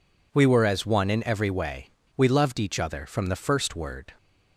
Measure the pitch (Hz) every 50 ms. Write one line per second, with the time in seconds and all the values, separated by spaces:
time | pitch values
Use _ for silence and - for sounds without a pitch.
0 | _ _ _ _ _ _ _ 147 139 131 127 120 110 104 98 92 - 101 110 104
1 | 95 95 104 113 113 120 110 98 107 98 95 92 82 76 67 67 - _ _ _
2 | _ _ _ - 131 123 127 143 147 135 120 - 107 92 - - 87 78 - 69
3 | 71 - - 110 98 90 92 - - - 143 131 - - - 85 78 69 64 67
4 | - - - _ _ _ _ _ _ _ _